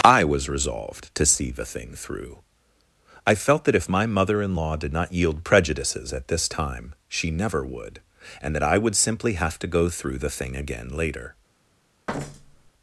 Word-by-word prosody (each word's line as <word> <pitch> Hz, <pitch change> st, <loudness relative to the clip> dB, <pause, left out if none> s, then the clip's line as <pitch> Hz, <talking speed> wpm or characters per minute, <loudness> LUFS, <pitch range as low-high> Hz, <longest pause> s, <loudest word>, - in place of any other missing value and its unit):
I -, -, +10 dB
was 70 Hz, -1 st, 0 dB
resolved 70 Hz, 0 st, -5 dB
to -, -, +2 dB
see 65 Hz, -3 st, +6 dB
the -, -, -8 dB
thing -, -, -11 dB
through. -, -, -11 dB, 0.9 s
I 105 Hz, -, +7 dB
felt 140 Hz, +9 st, +3 dB
that -, -, +5 dB
if 85 Hz, -, +2 dB
my 95 Hz, +4 st, +2 dB
mother 105 Hz, 0 st, +2 dB
in 95 Hz, -3 st, -2 dB
law 80 Hz, -2 st, -2 dB
did 75 Hz, -2 st, -6 dB
not 85 Hz, +2 st, -2 dB
yield 85 Hz, -3 st, 0 dB
prejudices 85 Hz, -6 st, +3 dB
at -, -, -8 dB
this 85 Hz, 0 st, +2 dB
time 65 Hz, -7 st, -6 dB
she 85 Hz, -, -1 dB
never 85 Hz, -4 st, -2 dB
would, 65 Hz, -2 st, -12 dB, 0.4 s
and 75 Hz, +3 st, -5 dB
that 75 Hz, -, -1 dB
I 80 Hz, +6 st, +4 dB
would 110 Hz, -1 st, +1 dB
simply 110 Hz, +2 st, +3 dB
have 80 Hz, -1 st, -2 dB
to -, -, -6 dB
go 85 Hz, -1 st, +2 dB
through 70 Hz, -6 st, -5 dB
the -, -, -3 dB
thing 65 Hz, -1 st, -6 dB
again 70 Hz, -1 st, -8 dB
later. 80 Hz, -3 st, -5 dB
80 Hz, 180 wpm, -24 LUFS, 70-95 Hz, 0.9 s, I